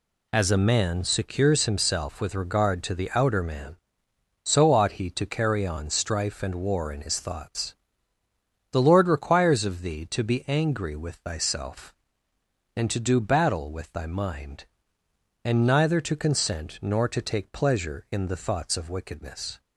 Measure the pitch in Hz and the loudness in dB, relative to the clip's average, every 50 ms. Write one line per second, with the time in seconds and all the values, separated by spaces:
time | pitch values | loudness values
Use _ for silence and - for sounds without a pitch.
0 | _ _ _ _ _ _ - 110 101 90 104 98 95 107 123 117 98 87 85 90 | _ _ _ _ _ _ 0 2 2 4 4 4 4 4 4 4 2 2 0 -2
1 | 90 - - - - - - - 135 147 156 143 - 117 104 95 - - 95 85 | -2 -2 -2 -2 -2 -4 0 2 4 4 4 4 2 0 0 0 0 0 0 -2
2 | 76 71 - - 110 92 - 95 92 90 110 107 107 101 92 90 - - 92 85 | -4 -6 -6 -4 -6 -4 -2 -4 -4 0 2 2 2 2 2 -2 -4 -6 -4 -4
3 | 92 - - 120 135 139 110 95 87 82 76 73 73 71 85 _ _ _ _ _ | -4 -2 0 2 2 2 2 0 -2 -2 -6 -8 -12 -14 -16 _ _ _ _ _
4 | _ _ _ _ _ _ _ _ _ - - 139 151 160 139 110 104 98 - - | _ _ _ _ _ _ _ _ _ 2 4 6 6 6 6 6 4 2 0 -4
5 | 98 90 - - 104 - - - 113 110 107 104 98 90 80 78 78 76 - - | -8 -6 -4 -6 -8 -6 -2 0 0 2 2 0 -2 -2 -4 -6 -6 -4 -4 -4
6 | - - 110 104 104 104 - - - 95 92 87 92 101 98 87 80 76 73 73 | -2 -2 -2 -2 -2 -4 -4 -4 -6 -4 -4 -4 -2 -2 -2 -2 -2 -4 -8 -8
7 | 76 82 - - - - 87 80 - - _ - - - - _ _ _ _ _ | -6 -6 -6 -6 -4 -8 -8 -8 -10 -10 _ -8 -8 -8 -10 _ _ _ _ _
8 | _ _ _ _ _ _ _ _ _ _ _ _ _ _ - 131 127 147 170 185 | _ _ _ _ _ _ _ _ _ _ _ _ _ _ 0 4 6 8 8 8
9 | 185 175 160 - - - 170 180 180 170 147 110 104 101 90 87 90 90 80 76 | 6 4 2 0 2 2 4 4 6 4 4 2 2 -4 -4 -4 -6 -6 -6 -8
10 | 82 - - - 113 107 120 127 - - 139 151 160 156 135 104 95 78 73 78 | -8 -6 -4 -4 0 0 0 -2 -2 -2 -2 0 0 0 -2 -2 -4 -6 -6 -6
11 | 80 85 80 _ _ 87 82 78 - - - 73 67 65 - - - - _ _ | -8 -10 -10 _ _ -10 -6 -4 -4 -4 -4 -4 -6 -10 -12 -14 -20 -20 _ _
12 | _ _ _ _ _ _ _ _ _ _ _ _ _ _ _ 120 117 107 - 120 | _ _ _ _ _ _ _ _ _ _ _ _ _ _ _ -2 -2 0 -2 -2
13 | 113 120 127 127 110 98 131 151 170 151 101 80 73 73 76 82 82 - _ 95 | 2 2 2 2 4 2 2 2 4 2 0 -2 -6 -8 -8 -10 -10 -8 _ -8
14 | 80 80 87 98 101 95 80 71 69 69 69 - - _ _ _ _ _ _ _ | -6 -6 -4 -4 -4 -4 -6 -8 -10 -12 -14 -16 -18 _ _ _ _ _ _ _
15 | _ _ _ _ _ _ _ _ _ 120 117 117 117 123 131 147 160 156 170 165 | _ _ _ _ _ _ _ _ _ 0 2 4 4 4 4 4 4 2 2 -2
16 | 151 - 160 - - 156 139 - - - 92 78 82 82 - - - 98 101 110 | 0 -2 -4 0 0 0 0 0 0 -2 -4 -6 -8 -12 -12 -8 -4 -2 0 0
17 | 117 117 - 120 - - - 107 - _ - - 143 139 131 101 85 80 69 - | 0 0 -2 -4 -4 -2 -4 -4 -4 _ -6 -2 0 0 2 0 -2 -6 -8 -10
18 | _ _ - 101 95 87 92 - - - 104 85 78 - - 92 82 82 90 95 | _ _ -4 -4 -2 -2 -4 -4 -4 -4 -4 -4 -4 -6 -6 -6 -4 -6 -8 -8
19 | - - 87 76 - 76 - - - - - - _ _ _ | -8 -10 -14 -12 -12 -16 -14 -12 -12 -12 -12 -16 _ _ _